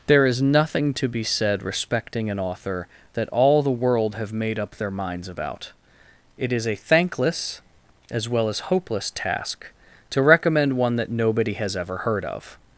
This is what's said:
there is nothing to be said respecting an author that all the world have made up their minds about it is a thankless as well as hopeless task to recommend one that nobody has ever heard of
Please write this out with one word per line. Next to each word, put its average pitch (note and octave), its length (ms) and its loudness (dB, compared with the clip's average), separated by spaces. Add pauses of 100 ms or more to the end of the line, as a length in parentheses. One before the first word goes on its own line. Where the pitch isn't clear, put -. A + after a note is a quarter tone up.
there C#3+ 180 6
is B2 160 2
nothing D3 540 2
to C#3 120 -2
be A#2 160 -4
said G#2 400 0
respecting A2 680 -4
an G2+ 100 -2
author F2+ 480 -6 (280)
that A2+ 140 -2
all C#3 340 4
the C#3 60 0
world A#2 460 2
have G#2+ 180 -6
made A2 260 -2
up G#2 160 -6
their G#2 160 -4
minds F2+ 360 -6
about D#2 440 -8 (680)
it B2 160 -2
is A#2 140 -2
a G#2+ 80 0
thankless E3 840 0 (480)
as A#2 200 -4
well A#2 200 2
as G#2 100 -4
hopeless C#3+ 540 -2
task - 520 -6 (460)
to C3+ 100 2
recommend D3+ 520 4
one B2 240 2
that A#2 140 -2
nobody A2+ 420 2
has G2+ 220 -4
ever F#2 220 -4
heard G#2 280 -2
of - 340 -10 (180)